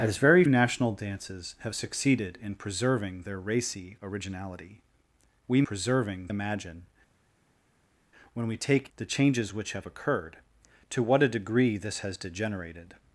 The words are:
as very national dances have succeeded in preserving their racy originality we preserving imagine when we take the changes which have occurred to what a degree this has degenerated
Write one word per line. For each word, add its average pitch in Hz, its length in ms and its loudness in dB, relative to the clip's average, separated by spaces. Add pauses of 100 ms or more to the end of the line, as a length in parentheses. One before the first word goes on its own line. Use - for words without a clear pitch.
as 110 160 0
very 170 300 8
national 123 440 4
dances 98 680 -10
have 110 140 -6
succeeded 113 720 0
in 98 120 -6
preserving 101 680 -2
their 98 180 -10
racy 101 600 -4
originality 95 760 -10 (720)
we 131 140 6
preserving 101 680 0
imagine 101 560 -4 (1500)
when 117 120 -2
we 110 80 -2
take 135 420 2
the 104 100 -8
changes 120 480 2
which 104 180 -6
have 95 140 -8
occurred 90 500 -4 (540)
to 131 100 0
what 127 220 6
a 123 120 2
degree 110 440 2
this 104 220 -6
has 98 180 -6
degenerated 90 760 -8 (220)